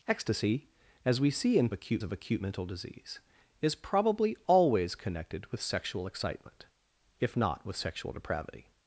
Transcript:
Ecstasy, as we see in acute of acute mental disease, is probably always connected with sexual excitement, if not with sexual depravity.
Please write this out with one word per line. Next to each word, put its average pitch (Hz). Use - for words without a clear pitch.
Ecstasy, 117
as 127
we 143
see 240
in 120
acute 107
of 90
acute 101
mental 95
disease, -
is 156
probably 214
always 127
connected 82
with -
sexual 92
excitement, -
if -
not 101
with -
sexual -
depravity. -